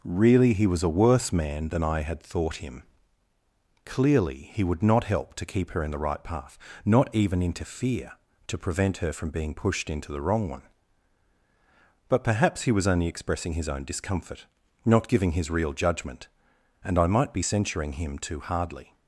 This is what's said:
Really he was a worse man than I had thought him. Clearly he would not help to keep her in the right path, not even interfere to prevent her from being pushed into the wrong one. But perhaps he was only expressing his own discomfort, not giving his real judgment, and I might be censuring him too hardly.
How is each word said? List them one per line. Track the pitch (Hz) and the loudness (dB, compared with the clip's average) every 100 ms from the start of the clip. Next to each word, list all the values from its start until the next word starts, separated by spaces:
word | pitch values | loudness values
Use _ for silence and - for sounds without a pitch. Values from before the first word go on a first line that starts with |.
Really | - 87 113 123 127 | -4 4 6 8 6
he | 101 | 4
was | 104 87 | 2 2
a | 87 | 2
worse | 80 113 123 - | 4 4 4 2
man | 90 76 73 80 | -2 -2 -4 -4
than | 85 | -2
I | 78 80 | 0 -2
had | 78 80 | -4 -8
thought | - 90 80 | -6 -4 -2
him. | - 69 62 - _ _ _ _ _ _ _ _ _ | -4 -12 -14 -20 _ _ _ _ _ _ _ _ _
Clearly | - - 139 139 82 67 73 | -10 0 4 4 2 -4 -10
he | - | -2
would | 90 85 | 0 2
not | 107 113 | 4 2
help | - 90 69 | 2 -2 -2
to | - | -12
keep | - 98 87 | -6 -4 -4
her | 90 | -4
in | 76 | -4
the | 73 | -4
right | 76 71 | -4 -4
path, | - 82 67 - - - | -6 -10 -10 -20 -20 -6
not | 107 117 147 | 4 4 4
even | 110 101 90 | 2 2 2
interfere | 87 85 - - 123 110 - - _ _ - | -2 -4 -10 -6 -4 -4 -8 -18 _ _ -10
to | 92 | -6
prevent | - 87 98 90 | -4 0 0 0
her | 80 | -4
from | - 80 | -4 -6
being | 80 78 | -4 -6
pushed | 73 101 - - | -2 -2 -2 -4
into | 76 - | -6 -6
the | 71 | -6
wrong | 78 110 92 | -2 0 -2
one. | 64 - _ _ _ _ _ _ _ _ _ _ _ _ _ _ | -8 -16 _ _ _ _ _ _ _ _ _ _ _ _ _ _
But | 127 | 0
perhaps | - 107 170 - | 2 2 2 2
he | - | 0
was | 101 95 | 2 4
only | 90 85 | 2 0
expressing | - - 82 87 | -4 -6 -4 -4
his | 78 76 | -4 -4
own | 71 | -6
discomfort, | 69 - - 87 - - - _ _ _ | -8 -10 -4 -4 -4 -18 -18 _ _ _
not | 117 113 - | 4 4 4
giving | 117 95 | 2 2
his | 82 80 | 0 0
real | 82 78 | 0 -2
judgment, | 71 87 85 71 64 - _ _ _ _ _ | 0 0 0 -8 -14 -18 _ _ _ _ _
and | - 87 | -2 2
I | |
might | 85 107 143 | 4 2 0
be | - | -2
censuring | - 104 101 92 76 | -2 -2 -2 -4 -6
him | 73 78 71 | -6 -8 -8
too | - 76 | -8 -10
hardly. | - 87 85 69 - _ | -4 -4 -4 -8 -16 _